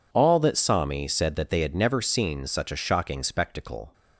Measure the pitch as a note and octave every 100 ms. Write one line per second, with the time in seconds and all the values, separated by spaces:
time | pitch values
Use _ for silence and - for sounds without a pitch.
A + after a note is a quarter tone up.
0 | _ - D3+ E3+ D3+ - - G2 C#2+ C#2
1 | C#2+ - D#2+ D2+ D2+ F2 D2+ E2+ A#2 C3
2 | - - F#2+ C#2 C2+ - - D2 - F2+
3 | - C2+ - - F2 - - A1 G#1 _
4 | _